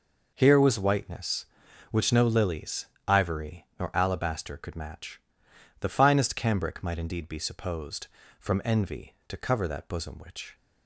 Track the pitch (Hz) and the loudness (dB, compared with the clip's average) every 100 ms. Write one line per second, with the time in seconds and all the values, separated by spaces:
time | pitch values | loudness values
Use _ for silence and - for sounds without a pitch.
0 | _ _ _ - 131 143 139 110 98 101 | _ _ _ 4 6 8 6 4 0 0
1 | - - - - - _ _ - - 110 | -4 -12 -6 -8 -8 _ _ -20 -2 0
2 | - 120 120 113 101 80 - - - _ | 4 4 6 4 2 -2 -8 -12 -12 _
3 | - 98 87 78 76 87 _ _ 90 92 | 4 4 4 -4 -6 -12 _ _ -4 0
4 | 95 92 85 78 - 71 - 80 78 80 | 0 0 -4 -4 -10 -12 -10 -10 -10 -12
5 | - - _ _ _ - - _ 92 - | -16 -16 _ _ _ -20 -20 _ -4 4
6 | 139 143 127 - 117 101 82 - 90 82 | 6 6 2 -2 0 0 -2 -4 -6 -4
7 | 82 87 78 76 - - 92 82 71 - | -4 -6 -6 -8 -8 -8 -6 -6 -8 -12
8 | - _ - _ - 98 120 110 92 64 | -14 _ -20 _ -2 -2 2 0 0 -6
9 | - _ _ - - 120 85 71 - 87 | -12 _ _ -10 -2 -2 0 -4 -6 -8
10 | - - - - - - _ _ | -8 -14 -16 -16 -16 -18 _ _